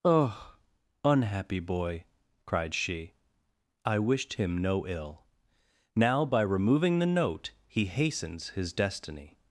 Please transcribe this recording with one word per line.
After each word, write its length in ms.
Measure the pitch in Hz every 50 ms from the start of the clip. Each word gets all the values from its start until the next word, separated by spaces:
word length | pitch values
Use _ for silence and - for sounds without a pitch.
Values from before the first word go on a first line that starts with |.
| -
"Oh! 520 | 180 165 160 147 120 - - - - - _ _ _ _ _ _ _ _ _ -
unhappy 560 | 143 147 135 120 104 101 98 95 - 98 92
boy!" 460 | 85 90 92 90 87 85 85 82 - _ _ _ _ _ _ _ _
cried 280 | - 101 85 82 80 78
she, 400 | - - - 90 82 82 85 _ _ _ _ _ _ _ _ _ _ _ _ _ _ _
"I 140 | 110 110 104
wished 340 | 107 113 131 131 - - -
him 240 | - 104 87 87
no 300 | 87 90 95 95 98 -
ill 380 | 95 90 80 76 76 80 - _ _ _ _ _ _ _ _ _ _ _ _ _ _ _
now 300 | 110 113 120 131 139 156
by 160 | 139 127 113
removing 580 | 104 98 98 95 98 110 135 151 170 180 175 170
the 60 | 175
note 460 | 175 175 175 160 - 80 - - - _ _ _
he 180 | _ - 113 104
hastens 640 | 92 87 139 156 160 - - - 80 82 82 - -
his 240 | - 98 92 85 -
destiny. 640 | - 101 98 - - - - 76 73 73 73 _ _ _ _